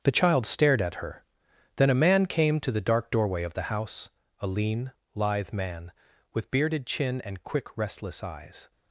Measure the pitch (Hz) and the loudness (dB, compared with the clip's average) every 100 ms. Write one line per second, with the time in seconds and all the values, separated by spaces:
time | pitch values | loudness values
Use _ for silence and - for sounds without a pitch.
0 | - - 180 156 113 - 147 131 87 - | 2 4 4 4 2 4 4 4 0 -4
1 | 80 - _ _ _ _ _ - 139 127 | -10 -12 _ _ _ _ _ 2 4 6
2 | 160 190 190 - 156 151 - 110 101 117 | 4 4 2 2 2 2 0 -2 2 0
3 | - 117 104 90 85 - 85 107 107 - | 2 0 2 0 -2 -4 -4 -4 -4 -8
4 | - _ _ _ 98 95 107 110 131 _ | -10 _ _ _ -4 0 0 -2 -6 _
5 | _ 107 104 104 98 101 95 85 87 _ | _ -4 0 0 -2 -4 -4 -6 -12 _
6 | _ _ _ 117 - 131 156 156 127 - | _ _ _ -6 -2 0 0 -2 -4 -4
7 | 131 127 101 98 - 143 - - 104 - | -2 -2 -6 -10 -4 -6 -4 -6 -4 -4
8 | 98 - 92 76 78 - - _ _ | -6 -6 -6 -10 -12 -12 -14 _ _